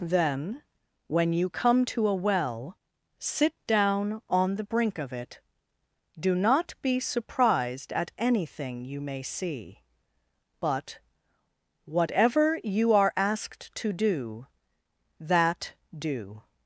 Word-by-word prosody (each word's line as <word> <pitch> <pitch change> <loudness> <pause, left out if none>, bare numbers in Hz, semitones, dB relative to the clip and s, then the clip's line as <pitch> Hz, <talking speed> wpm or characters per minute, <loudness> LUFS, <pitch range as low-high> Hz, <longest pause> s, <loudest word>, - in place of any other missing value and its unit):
Then, 170 - 0 0.4
when 170 0 +2
you 175 +2 +1
come 245 +6 +3
to 230 -3 0
a 200 - +2
well, 175 - -1 0.4
sit 305 +1 +1
down 205 0 +2
on 185 +1 +2
the 215 - -4
brink 220 -2 -1
of 140 -3 -5
it, 125 -1 -9 0.8
do 185 +1 +2
not 245 - +2
be 255 -1 +1
surprised 220 - 0
at 170 - -2
anything 155 - -1
you 140 +2 -8
may 135 -2 -6
see, 145 - -6 0.8
but, - - -3 0.9
whatever 235 - +3
you 225 +2 +2
are 200 -1 +5
asked 200 +2 -2
to 215 - -2
do, 135 - -2 0.7
that 170 +1 +2 0.2
do!" 115 -9 -6
185 Hz, 115 wpm, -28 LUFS, 145-220 Hz, 0.9 s, are